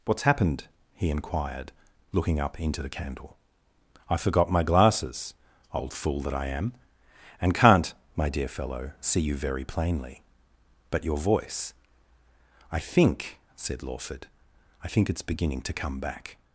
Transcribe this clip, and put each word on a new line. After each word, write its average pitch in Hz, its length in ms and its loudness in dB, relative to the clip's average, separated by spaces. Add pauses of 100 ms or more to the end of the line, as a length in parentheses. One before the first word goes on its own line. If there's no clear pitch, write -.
'What's - 200 0
happened?' 107 440 2 (280)
he 87 140 0
inquired, 73 600 -4 (400)
looking 82 280 0
up 71 200 -4
into 78 220 -2
the 69 140 -10
candle. - 420 -10 (720)
'I 87 80 2
forgot 87 340 2
my 87 120 4
glasses, 85 720 2 (380)
old 64 200 -6
fool 71 280 -4
that 67 120 -4
I 69 140 -4
am, 76 280 -4 (640)
and 90 140 2
can't, 101 400 8 (220)
my 78 120 0
dear 71 200 -2
fellow, 65 520 -8
see - 220 0
you 73 140 0
very 67 300 -4
plainly. 82 580 -4 (680)
But 80 140 -2
your 76 140 -2
voice,' - 580 -2 (960)
'I 80 80 -2
think,' - 640 2 (160)
said - 280 -8
Lawford, 65 440 -10 (540)
'I - 60 -10
think - 240 2
it's - 240 -4
beginning 73 300 -2
to - 180 -8
come 69 180 -6
back. - 380 -10 (180)